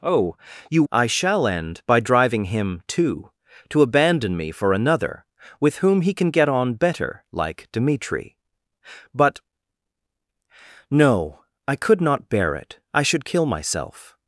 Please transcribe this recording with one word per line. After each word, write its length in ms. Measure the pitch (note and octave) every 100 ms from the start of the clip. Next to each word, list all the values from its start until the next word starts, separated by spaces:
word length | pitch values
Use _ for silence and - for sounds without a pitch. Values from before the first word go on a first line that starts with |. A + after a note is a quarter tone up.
Oh, 320 | E3 E3 F2 - - - -
you 140 | D#3+ D3
I 160 | A#2 A#2+
shall 400 | - F#3 G3+ A#2+
end 340 | F2 D#2+ E2+ -
by 120 | A#2
driving 460 | A2 B2 B2+ A2+
him, 360 | F#2+ A2 G2 F2 -
too, 440 | - E3 D#2 - _ _ - _
to 120 | D3
abandon 560 | C3+ C#3+ D#3+ E3+ G#2+ F2
me 140 | D#2+
for 220 | - G2
another 520 | F#2+ B2+ E3 D2 - _ _ - -
with 180 | D3 -
whom 240 | F#3+ G3
he 120 | F3+
can 180 | G3 F3+
get 180 | D#3 D3
on 260 | C3 B2+
better, 480 | A2+ F3 D#3+ C2+ - _
like 380 | E2+ D#2+ - -
Dmitri. 680 | A2+ C3+ C#3 - C2+ - _ _ _ _ _ - - _
But... 280 | B2+ C#3+ - _ _ _ _ _ _ _ _ _ _ _ _ - - _
no, 480 | C#3+ C#3+ G#2 D#2 - _ _ -
I 80 |
could 260 | C#3 - G#3
not 280 | D#3+ C#3+ -
bear 260 | G#2+ E2+
it, 240 | C#2+ - - _
I 100 | D3
should 220 | C#3+ E3
kill 200 | - F3
myself. 680 | D3+ D#2+ - F2 - - - _